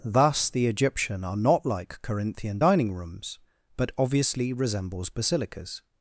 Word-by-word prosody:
Thus 135 +5 +4
the 125 -1 0
Egyptian 115 -4 0
are 95 +2 -5
not 135 +8 +3
like 100 -9 -5
Corinthian 105 -1 -5
dining 165 - +4
rooms, 90 +2 -10 0.4
but 125 - -1
obviously 130 -1 +1
resembles 95 -8 -3
basilicas. 115 -1 -3
115 Hz, 130 wpm, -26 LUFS, 100-130 Hz, 0.4 s, Thus